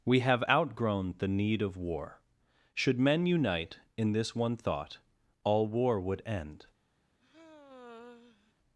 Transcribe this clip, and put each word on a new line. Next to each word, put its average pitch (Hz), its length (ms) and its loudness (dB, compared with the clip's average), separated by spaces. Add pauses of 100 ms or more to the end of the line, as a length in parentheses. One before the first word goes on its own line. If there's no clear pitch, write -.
We 123 180 4
have 123 260 2
outgrown 110 680 0
the 101 100 -4
need 101 340 0
of 92 160 -2
war! 82 440 -8 (540)
Should 123 240 0
men 151 260 4
Unite 110 540 0 (180)
in 110 140 2
this 110 240 -2
one 117 200 -2
thought, 76 440 -6 (440)
all 107 220 2
war 113 340 0
would 92 240 -4
end. 76 440 -8 (2000)